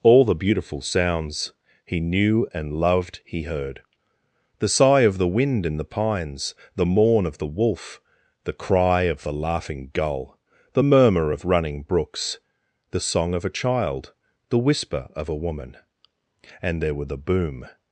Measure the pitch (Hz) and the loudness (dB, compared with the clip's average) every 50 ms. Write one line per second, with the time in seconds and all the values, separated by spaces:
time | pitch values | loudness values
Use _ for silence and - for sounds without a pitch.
0 | - 117 120 135 131 110 90 80 95 98 107 92 - - - 69 65 - - 92 | 8 8 8 8 6 4 0 0 0 0 0 0 -2 -6 -10 -10 -8 -4 -2 0
1 | 87 87 85 82 80 78 73 - - - _ _ _ _ _ _ _ - 92 85 | 0 0 -2 -2 -4 -6 -8 -10 -10 -12 _ _ _ _ _ _ _ -6 -4 -4
2 | 82 85 87 98 104 104 110 113 110 - - 82 78 73 76 78 80 87 90 92 | -2 0 0 0 2 2 2 0 -2 -2 -6 -8 -8 -6 -4 0 0 2 2 0
3 | 90 - - - _ - - 85 76 78 80 73 69 69 65 - _ _ _ _ | -2 -4 -14 -20 _ -10 -8 -8 -6 -6 -6 -6 -6 -8 -10 -14 _ _ _ _
4 | _ _ _ _ _ _ _ _ _ _ _ _ 110 101 - - 135 135 139 139 | _ _ _ _ _ _ _ _ _ _ _ _ -4 -2 2 4 4 6 6 6
5 | 123 107 95 92 92 87 90 113 135 143 131 110 82 82 76 76 78 _ - 107 | 4 2 2 2 -2 0 0 0 0 0 0 -2 -2 -2 -4 -4 -6 _ -6 -4
6 | 107 110 107 92 82 76 71 69 - - - _ - _ _ 98 90 87 90 104 | -2 -2 -2 -4 -6 -8 -10 -10 -10 -12 -12 _ -20 _ _ -2 0 2 4 4
7 | 107 113 117 107 92 80 - - - 76 73 87 117 117 92 - - - - - | 4 6 4 2 2 -2 -4 -6 -8 -6 -2 -2 -2 -2 -2 -4 -10 -18 -20 -20
8 | _ _ _ _ _ _ _ _ _ - - - - - 98 92 90 92 90 90 | _ _ _ _ _ _ _ _ _ -10 -10 -8 -2 2 2 4 4 4 2 2
9 | 92 87 78 - - 78 73 73 76 82 82 82 - - 78 67 67 69 _ - | 2 0 -2 -4 -6 -6 -6 -4 -4 -2 -4 -4 -4 -6 -10 -10 -10 -8 _ -4
10 | 78 76 71 67 64 - _ _ _ _ _ _ _ _ _ - 143 143 135 135 | -2 -2 -4 -6 -8 -12 _ _ _ _ _ _ _ _ _ 0 4 6 6 8
11 | 127 117 95 85 80 76 76 73 - 90 90 87 82 76 73 71 71 - 90 85 | 8 6 6 4 2 0 -2 -2 0 2 2 2 2 -2 -6 -8 -4 0 0 0
12 | 76 _ - - - - - - _ _ _ _ _ _ _ _ _ _ - 90 | 0 _ -8 -10 -8 -8 -10 -12 _ _ _ _ _ _ _ _ _ _ -6 -6
13 | - - - 87 82 87 90 90 90 95 - - - 127 127 123 104 76 67 67 | -4 0 0 0 0 0 -2 -2 -4 -4 -6 -4 -2 -2 0 0 -2 -2 -4 -6
14 | - - _ _ _ _ _ _ _ _ - 120 120 143 147 - - _ - 69 | -10 -14 _ _ _ _ _ _ _ _ -2 0 2 2 0 0 -4 _ -8 -8
15 | 64 - - 76 76 80 78 76 82 85 78 71 64 64 - - _ _ _ _ | -8 -8 -10 -8 -6 -6 -6 -4 -4 -6 -6 -6 -10 -14 -18 -20 _ _ _ _
16 | _ _ _ _ _ _ _ _ - - - - - 90 85 80 80 78 73 71 | _ _ _ _ _ _ _ _ -20 -20 -18 -6 -4 -4 -2 -2 -2 -2 -2 -4
17 | 73 71 - 69 71 - 90 92 87 78 67 62 62 - - _ _ _ | -6 -8 -8 -8 -2 0 0 0 0 -2 -4 -10 -16 -18 -20 _ _ _